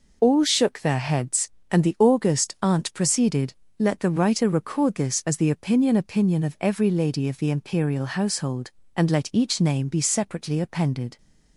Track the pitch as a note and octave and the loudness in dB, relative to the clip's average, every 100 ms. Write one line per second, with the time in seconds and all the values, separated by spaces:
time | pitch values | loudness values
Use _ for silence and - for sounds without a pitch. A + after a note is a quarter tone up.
0 | _ _ A#3 D4 D4 - A#3+ - D#3 C3 | _ _ 2 4 2 2 0 0 -2 -2
1 | C3+ D3 B2+ - - - _ F3 E3 - | 0 -2 -2 -6 -6 -12 _ 2 2 4
2 | A3+ B3+ F#3+ D3 - - F#3+ F3 - - | 4 4 2 0 -4 -2 0 0 -2 -4
3 | F3+ - A#3 C#3+ C3 - - - G#3+ G3+ | -2 0 0 0 -4 -8 -20 -2 -2 0
4 | F#3 D#3+ F#3+ A3 A3+ E3 - - C#4+ G3 | -2 2 0 2 2 0 -2 -2 0 0
5 | C3+ - - D3+ D#3 D3 - B3 C4+ A3 | -4 -2 -4 0 0 -2 0 2 2 0
6 | - G#3+ G3+ E3+ D#3 - G3+ G3+ G#3+ F3 | 0 0 2 2 -2 -2 -4 0 0 2
7 | D#3 C#3+ C3+ C3+ D3+ D3 - F3 D3+ C#3 | 0 0 -4 -2 -2 -2 -2 -2 0 -2
8 | C3+ F#3 G3+ - C#3 B2+ B2+ - - - | -4 -4 -4 -2 -4 -6 -8 -18 -10 -2
9 | E3 D#3 - G#3+ B3+ - E3 C#3 C3+ E3 | 2 0 0 -2 0 0 2 2 -2 -2
10 | - - G#3 E3 - D3+ F3 E3 D3+ C3 | 0 -2 -4 -8 -4 -4 -4 -2 -2 -2
11 | A#2+ - _ _ _ | -6 -10 _ _ _